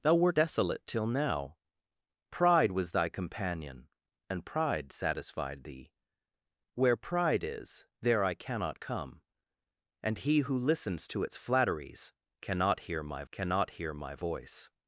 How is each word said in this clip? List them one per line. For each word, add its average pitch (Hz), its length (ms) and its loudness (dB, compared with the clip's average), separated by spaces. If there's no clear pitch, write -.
Thou 156 140 6
wert 170 240 6
desolate 123 540 2
till 110 180 0
now; 110 500 0
Pride 170 400 6
was 92 220 0
thy 85 180 2
companion, 82 760 -4
and 92 160 -4
pride 101 480 -2
satisfied 71 680 -4
thee. 65 280 -14
Where 123 220 4
pride 170 480 0
is, - 420 -8
there 110 240 2
I 92 100 2
cannot 98 460 -4
come, 76 420 -6
And 107 180 -2
he 151 200 4
who 139 160 0
listens 123 520 0
to 98 160 -2
its - 120 -6
flatteries, 104 760 0
cannot 92 400 2
hear 80 220 -4
my 73 280 -6
cannot 92 400 0
hear 78 220 -6
my 71 220 -8
Voice. 76 560 -6